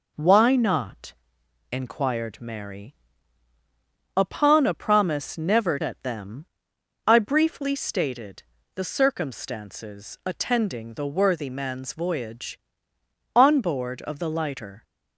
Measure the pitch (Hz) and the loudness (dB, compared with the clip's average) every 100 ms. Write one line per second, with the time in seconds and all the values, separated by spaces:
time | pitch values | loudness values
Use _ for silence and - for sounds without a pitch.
0 | _ - 156 202 240 262 226 156 101 - | _ 0 6 8 8 4 2 2 -2 -10
1 | - _ _ _ _ _ _ 131 127 - | -18 _ _ _ _ _ _ -6 -6 -2
2 | 135 120 113 - 117 110 101 98 104 _ | -2 0 -4 -8 -10 -8 -8 -10 -14 _
3 | _ _ _ _ _ _ _ _ _ _ | _ _ _ _ _ _ _ _ _ _
4 | _ - 196 - 294 311 247 165 - 208 | _ -2 -2 2 4 6 4 -2 2 4
5 | 190 147 - - 160 220 196 143 147 - | 4 -2 -6 -6 0 2 2 -2 -4 -4
6 | 127 110 98 117 - _ _ _ _ _ | -6 -6 -8 -12 -14 _ _ _ _ _
7 | - 233 208 294 320 - 277 277 - 196 | 4 4 4 0 0 -2 -6 -4 -4 -2
8 | 147 123 104 98 _ _ _ - 185 - | -2 -4 -10 -14 _ _ _ -8 -6 2
9 | 269 - 147 - - 113 104 - 107 101 | 0 2 -6 -8 -8 -8 -8 -12 -12 -12
10 | - - 185 - - 240 208 123 113 113 | -16 -10 -8 -8 -2 0 0 -4 -8 -6
11 | 143 156 202 170 139 131 135 131 131 - | -4 0 2 0 -4 -4 -6 -6 -10 -6
12 | 175 156 110 120 - - _ _ _ _ | -4 -4 -6 -10 -12 -14 _ _ _ _
13 | _ _ _ 233 269 302 190 135 123 127 | _ _ _ 6 8 6 2 -2 -4 -6
14 | - 143 160 160 151 135 101 98 _ _ | -8 -6 -4 -2 -4 -6 -12 -14 _ _
15 | _ | _